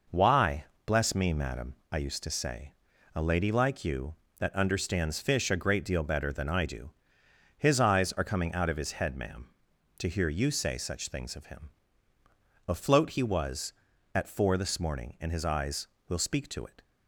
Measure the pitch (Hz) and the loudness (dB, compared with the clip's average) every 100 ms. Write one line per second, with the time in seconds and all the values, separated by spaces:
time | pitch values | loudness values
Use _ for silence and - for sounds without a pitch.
0 | _ 85 101 139 92 71 - _ - 110 | _ 4 6 6 4 0 -8 _ 0 2
1 | 113 95 92 78 67 62 64 - _ 80 | 2 2 2 2 -2 -4 -8 -12 _ -4
2 | 69 - - - 65 58 71 _ _ _ | -4 -6 -6 -6 -6 -8 -14 _ _ _
3 | _ 80 80 85 104 113 131 135 87 67 | _ -2 2 4 4 4 2 0 -4 -4
4 | 69 - _ _ 92 98 95 95 - 92 | -6 -12 _ _ -2 0 2 2 0 0
5 | 80 78 - 135 - 92 98 101 73 87 | 0 -2 0 0 2 0 2 0 2 0
6 | 78 73 71 71 69 90 78 55 65 _ | 2 0 0 -4 -2 0 -2 -6 -14 _
7 | _ _ _ _ _ _ 151 135 113 95 | _ _ _ _ _ _ 2 4 4 4
8 | 92 - 92 95 85 85 85 76 71 - | 2 -2 -2 0 0 0 0 0 -4 -4
9 | 82 65 57 58 60 _ _ _ _ _ | -4 -4 -10 -12 -18 _ _ _ _ _
10 | 92 98 82 78 139 143 78 64 - 69 | -4 0 0 2 0 0 -2 -4 -6 -8
11 | - 69 62 - - 71 73 _ _ _ | -8 -8 -8 -12 -14 -16 -16 _ _ _
12 | _ _ _ _ _ _ - - - 139 | _ _ _ _ _ _ -6 -4 4 4
13 | 160 - 120 90 69 64 - _ _ _ | 4 -2 0 0 0 -6 -10 _ _ _
14 | _ 95 - - 98 92 98 - 82 67 | _ -2 -2 0 2 2 0 -2 -2 -4
15 | 60 - 80 82 80 76 71 71 - _ | -8 -8 -4 -2 -2 -2 -2 -6 -10 _
16 | _ 87 - 147 - - 55 - _ _ | _ -4 -2 -2 -4 -10 -10 -16 _ _